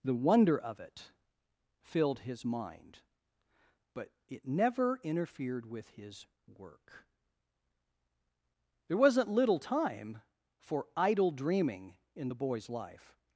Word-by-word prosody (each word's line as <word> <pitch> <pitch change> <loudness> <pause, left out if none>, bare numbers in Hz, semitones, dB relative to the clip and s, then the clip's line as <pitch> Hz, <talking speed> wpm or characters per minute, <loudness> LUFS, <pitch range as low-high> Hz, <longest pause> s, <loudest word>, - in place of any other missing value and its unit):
The 130 -1 0
wonder 165 - +6
of 115 -3 -10
it - - -17 0.7
filled 145 -6 -1
his 125 -1 -10
mind, 120 -1 -8 0.9
but - - -11 0.2
it - - -15
never 250 - +1
interfered 145 -7 -5
with 110 -1 -12
his 105 0 -17 0.2
work. - - -22 1.8
There 175 - -1
wasn't 260 -4 +6
little 235 +3 +3
time 110 - -4 0.4
for 145 -3 -6
idle 190 +1 +3
dreaming 135 - -2 0.2
in 140 -5 -7
the 125 - -5
boy's 120 -5 -5
life. 120 -1 -11
140 Hz, 110 wpm, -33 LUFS, 115-195 Hz, 1.8 s, wonder